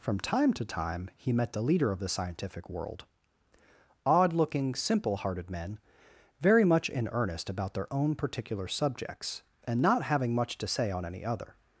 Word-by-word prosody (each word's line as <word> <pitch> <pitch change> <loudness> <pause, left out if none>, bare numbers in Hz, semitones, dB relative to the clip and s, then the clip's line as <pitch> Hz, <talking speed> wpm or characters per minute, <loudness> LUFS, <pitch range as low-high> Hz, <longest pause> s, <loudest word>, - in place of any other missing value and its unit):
From 100 -3 -1
time 260 - +3
to 120 - -5
time 90 0 -5
he 130 - -3
met 120 0 +1
the 105 - -3
leader 145 - +3
of 95 - -4
the 95 -1 -4
scientific 90 -2 -4
world; - - -8 1.0
odd 180 -1 +6
looking, 145 -5 +1
simple 205 - +1
hearted 95 -2 -5
men, 85 +4 -7 0.6
very 220 +4 +8
much 165 -2 +5
in 120 -5 -2
earnest 100 -7 -2
about 95 0 -5
their 95 - -3
own 145 +2 +1
particular 120 -8 -5
subjects, 145 +5 -3 0.2
and 120 0 -1
not - - +5
having 130 -6 +1
much 120 0 -1
to - - -5
say 120 -5 +1
on 90 -2 -4
any 90 +3 -9
other. 115 +1 -5
120 Hz, 180 wpm, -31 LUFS, 95-145 Hz, 1.0 s, very